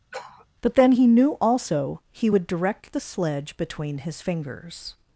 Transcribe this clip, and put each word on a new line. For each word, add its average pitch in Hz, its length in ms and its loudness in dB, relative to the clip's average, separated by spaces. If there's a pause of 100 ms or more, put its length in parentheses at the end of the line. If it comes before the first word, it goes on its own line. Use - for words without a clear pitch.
(600)
But 233 140 -2
then 262 180 6
he 254 160 4
knew 240 340 4
also 156 600 -2 (100)
he 220 200 -2
would 196 180 2
direct 185 460 -6
the 285 80 -6
sledge 151 560 -6
between 147 420 -8
his 156 220 -12
fingers. 165 800 -10 (200)